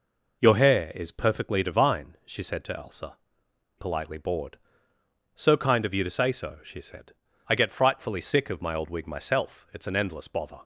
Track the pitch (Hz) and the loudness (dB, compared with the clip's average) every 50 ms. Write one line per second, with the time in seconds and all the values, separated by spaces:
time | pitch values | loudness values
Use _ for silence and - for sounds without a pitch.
0 | _ _ _ _ _ _ _ _ 120 113 107 101 135 139 127 98 82 78 - - | _ _ _ _ _ _ _ _ 8 8 8 8 6 6 6 4 0 -4 -8 -8
1 | 85 - - - - 110 107 - - - 107 98 92 90 90 107 131 143 113 78 | -8 -8 -6 0 0 0 0 0 -4 -2 0 0 0 2 4 4 4 4 4 0
2 | - 71 - _ _ - - - 95 - 98 80 - - 92 - - - - - | -6 -12 -20 _ _ -12 -10 -8 -6 -6 -6 -6 -6 -8 -10 -10 -10 -14 -14 -14
3 | - 73 - _ _ _ _ _ _ _ _ _ _ _ _ _ - 92 85 80 | -14 -14 -14 _ _ _ _ _ _ _ _ _ _ _ _ _ -6 -4 -4 -4
4 | 78 71 80 80 - 90 90 80 71 67 - _ _ _ _ _ _ _ _ _ | -4 -6 -12 -8 -4 -4 -2 -2 -4 -8 -14 _ _ _ _ _ _ _ _ _
5 | _ _ _ _ _ _ _ - - 156 151 147 - 135 123 117 107 101 95 98 | _ _ _ _ _ _ _ 0 2 2 4 4 4 2 2 2 2 -2 -2 -2
6 | 95 87 - - 127 135 123 - - 71 73 73 - - - - - - - - | -2 -2 -2 -2 -2 -2 -2 -4 -8 -10 -12 -16 -20 -18 -16 -16 -16 -14 -18 -18
7 | - - _ _ _ _ _ _ _ - 113 107 117 107 - - 131 131 135 - | -20 -20 _ _ _ _ _ _ _ -2 0 0 0 -2 2 2 2 2 2 0
8 | - 117 104 92 - - - 143 131 - 98 78 87 82 80 80 80 80 85 82 | -6 -6 -6 -4 -2 0 0 0 0 0 -8 -4 -4 -4 -2 -4 -4 -4 -6 -8
9 | 78 80 76 73 - - 131 135 - - - - _ _ - - - 101 95 98 | -6 -6 -8 -6 -2 0 0 0 -2 -4 -12 -20 _ _ -16 -10 -8 -4 -2 -2
10 | 104 95 82 73 - - - - 78 - 82 - - | -2 -2 -6 -10 -14 -6 -6 -6 -6 -6 -12 -18 -18